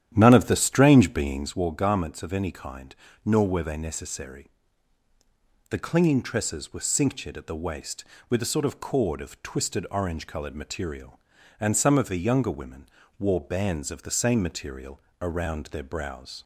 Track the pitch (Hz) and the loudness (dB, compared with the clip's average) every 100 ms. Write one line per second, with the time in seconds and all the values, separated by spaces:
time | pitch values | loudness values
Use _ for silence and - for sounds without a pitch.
0 | _ - 113 123 - 98 - - 143 139 | _ 8 10 10 8 0 2 6 10 10
1 | 90 - 69 69 73 95 87 78 98 104 | 8 2 -2 -4 -6 -4 -4 0 0 0
2 | 80 - 85 98 95 - 73 65 65 - | -2 -8 -6 -4 -4 -8 -14 -14 -18 -20
3 | - _ 104 110 101 90 78 78 80 - | -20 _ 2 2 4 0 -2 -6 -8 -8
4 | 90 - 65 67 69 _ _ _ _ _ | -12 -12 -12 -16 -20 _ _ _ _ _
5 | _ _ _ _ _ _ _ 104 - 165 | _ _ _ _ _ _ _ -8 0 2
6 | 175 135 - 113 - 78 - 87 - - | 4 2 0 -4 -4 -8 -12 -10 -4 0
7 | 139 - - 71 - 80 85 73 - - | 0 -2 -12 -12 -10 -6 -6 -8 -10 -14
8 | - - _ 120 113 156 143 - - 143 | -16 -20 _ -2 0 -2 -2 -4 -2 0
9 | 98 69 71 - - 147 - 107 87 101 | 0 -2 -10 -14 -8 -6 -4 -6 -4 -4
10 | 95 80 - 80 73 71 73 - 87 69 | -2 -4 -8 -10 -8 -10 -10 -8 -6 -8
11 | 65 - _ _ - _ 107 104 139 143 | -14 -20 _ _ -20 _ 0 2 4 2
12 | 110 92 98 135 110 71 65 65 - _ | 0 -2 0 0 0 -6 -12 -16 -20 _
13 | _ _ 101 87 73 90 101 80 71 76 | _ _ -2 -2 -2 -4 -2 -4 -6 -12
14 | - - 120 120 87 - 73 65 65 69 | -6 -2 2 2 0 -4 -12 -12 -14 -18
15 | _ _ 90 85 82 78 71 80 67 82 | _ _ -6 -4 -4 -6 -8 -12 -8 -8
16 | 71 64 65 - | -8 -10 -16 -18